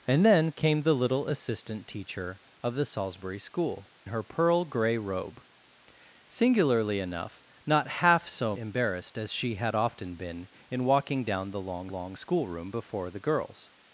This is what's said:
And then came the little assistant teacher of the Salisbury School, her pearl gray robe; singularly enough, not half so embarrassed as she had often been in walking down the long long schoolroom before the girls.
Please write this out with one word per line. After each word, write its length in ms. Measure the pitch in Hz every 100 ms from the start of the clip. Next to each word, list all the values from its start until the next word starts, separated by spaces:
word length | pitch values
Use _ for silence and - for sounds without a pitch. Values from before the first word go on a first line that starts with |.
| -
And 180 | 143
then 260 | 214 180 160
came 300 | - 156 151
the 120 | 151
little 320 | 139 123 131 -
assistant 600 | 147 - 110 - 107 -
teacher 520 | 104 95 - 90 95 - _
of 120 | 120
the 100 | 123
Salisbury 540 | 147 - 95 92 95 98
School, 480 | - - 160 92 98 - 95
her 160 | 113
pearl 420 | 107 - 165 175
gray 320 | 170 127 113 117
robe; 440 | 101 92 - 120 - _ _ _ - - - - _
singularly 720 | - 247 233 151 117 104 101
enough, 440 | 90 85 95 - _ -
not 220 | - 151 127
half 400 | - 175 170 -
so 280 | - 113
embarrassed 640 | 104 110 123 117 90 - -
as 140 | 107
she 220 | - 123
had 200 | 101 113
often 400 | 107 117 - 92
been 320 | 87 90 85 92 - -
in 140 | 127
walking 400 | 127 139 - 139
down 260 | 110 95 98
the 100 | 98
long 300 | 95 87 95
long 300 | 95 90 95
schoolroom 560 | - 175 110 85 90
before 380 | 113 - 104 90
the 100 | 95
girls. 500 | - 147 - - - _ _